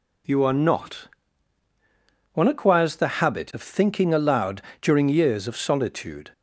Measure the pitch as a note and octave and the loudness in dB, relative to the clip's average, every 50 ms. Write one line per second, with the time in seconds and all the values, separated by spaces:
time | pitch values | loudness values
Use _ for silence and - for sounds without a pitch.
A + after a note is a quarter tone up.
0 | _ _ _ _ _ - C#3 C#3 C#3 C3 C3 C#3 D3+ E3 C3+ - - - - - | _ _ _ _ _ -2 0 2 2 2 2 2 2 2 0 0 -4 -12 -18 -20
1 | - - _ _ _ _ _ _ _ _ _ _ _ _ _ _ _ _ _ _ | -20 -20 _ _ _ _ _ _ _ _ _ _ _ _ _ _ _ _ _ _
2 | _ _ _ _ _ _ _ D#3+ E3 A#3+ D4 - - G3 F3+ E3+ E3 D#3 - - | _ _ _ _ _ _ _ 0 0 2 0 2 2 4 4 4 2 0 0 -2
3 | E3 C3+ - - F3 D3+ - E2 - - - A2 - - - - G3 G#3 G3 - | -4 -2 0 0 0 0 0 -4 -10 -10 -12 -14 -14 -8 -2 0 0 0 2 0
4 | F#3+ E3+ D#3+ D#3 D3+ D3 C#3 A#2+ G2 F#2+ G2 G2 - - - _ - - D3+ D3 | 0 2 2 2 2 2 2 2 0 -2 -6 -8 -14 -20 -20 _ 0 2 2 4
5 | C#3+ C#3 C#3+ E3 E3 C#3 A2 G#2 G2 A#2+ A2+ - - - D3 C#3 B2+ G2 - - | 4 2 2 2 2 2 0 -2 -6 -8 -10 -8 -2 -2 -2 0 -2 -4 -6 -10
6 | - - D2+ C#2+ D2+ - _ _ | -12 -12 -14 -14 -16 -20 _ _